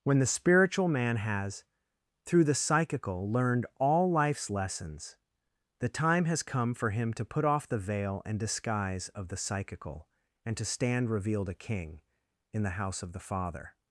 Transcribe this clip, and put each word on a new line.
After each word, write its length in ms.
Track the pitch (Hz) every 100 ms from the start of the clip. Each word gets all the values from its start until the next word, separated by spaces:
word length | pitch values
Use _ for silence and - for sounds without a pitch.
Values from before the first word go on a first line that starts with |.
When 140 | - 139
the 80 |
spiritual 600 | 127 - - 180 190 196 180
man 300 | 139 120 117
has, 460 | 107 101 98 - _ _ _ _ _ _
through 200 | - 175
the 100 | 151
psychical, 760 | 135 - 156 160 139 - 90 101
learned 360 | 120 127 123 - _
all 320 | 135 160 185
life's 400 | 165 147 143 -
lessons, 680 | 101 95 - 80 76 - - _ _ _ _ _ _
the 120 | -
time 360 | - 160 170
has 160 | 170 160
come 320 | - 131 120
for 160 | 120 117
him 240 | 107 117
to 120 | 110
put 200 | 110 156
off 220 | 151 147 -
the 100 | 117
veil 460 | 95 104 101 98
and 140 | - 107
disguise 680 | 107 - 113 107 95 92 -
of 180 | - 87
the 100 | 98
psychical 720 | - 98 98 87 - 76 - _ _ _
and 140 | 113 107
to 80 |
stand 440 | 113 - 123 123 120
revealed 380 | 110 101 104 98
a 40 |
King, 480 | 92 - 104 80 80 _ _ _ _ _
in 120 | 110
the 80 | 104
house 320 | 90 98 -
of 100 | 90
the 60 | 92
Father. 560 | - 95 90 78 - _ _